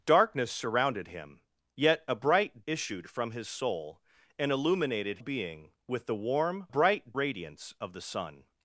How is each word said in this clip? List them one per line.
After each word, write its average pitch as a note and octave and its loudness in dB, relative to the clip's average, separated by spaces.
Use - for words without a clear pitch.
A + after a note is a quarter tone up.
Darkness D#3 6
surrounded A#2 0
him, D#2 -14
yet D#3 4
a B2+ 0
bright D3 2
issued A2+ -6
from A#2 -4
his A#2 -8
soul E2 -4
and C#3+ 0
illuminated C3+ 0
being F2+ -8
with B2 -4
the A2+ 0
warm D#3 -2
bright D#3 2
radiance G#2 -6
of F#2 -8
the F2+ -10
sun. D2+ -8